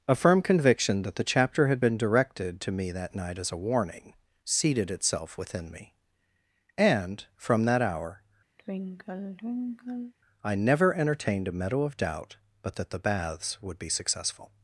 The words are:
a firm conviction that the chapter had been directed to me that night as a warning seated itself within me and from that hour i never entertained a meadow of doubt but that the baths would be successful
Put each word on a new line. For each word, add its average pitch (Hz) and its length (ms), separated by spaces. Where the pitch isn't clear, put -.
a 131 80
firm 180 260
conviction 127 640
that 101 120
the - 80
chapter 131 440
had 135 120
been 117 200
directed 107 640
to - 100
me 92 200
that 90 240
night 90 220
as 92 140
a 87 60
warning 104 580
seated 117 460
itself 82 460
within 87 340
me 87 240
and 104 480
from 113 260
that 120 180
hour 85 400
i 104 100
never 147 400
entertained 127 540
a 87 40
meadow 98 300
of 147 140
doubt 80 400
but - 140
that 95 140
the 90 100
baths 87 600
would 92 180
be 82 100
successful - 640